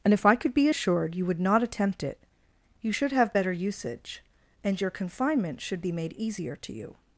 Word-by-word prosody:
And 205 - +7
if 210 0 +1
I 205 +2 +10
could 280 +2 -2
be 290 +1 +5
assured 175 - +1
you 185 0 -2
would 180 -1 -1
not 210 +5 +5
attempt 200 -5 -1
it, - - -5 0.6
you 225 - -2
should 275 +7 0
have 240 -4 +4
better 190 -2 +2
usage, 190 +3 -6 0.4
and 200 -1 -1
your 190 - +1
confinement 195 - -2
should 190 -3 -5
be 180 -2 -3
made 165 -1 -5
easier 220 -5 -5
to - - -12
you. - - -12
200 Hz, 210 wpm, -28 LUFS, 180-225 Hz, 0.6 s, I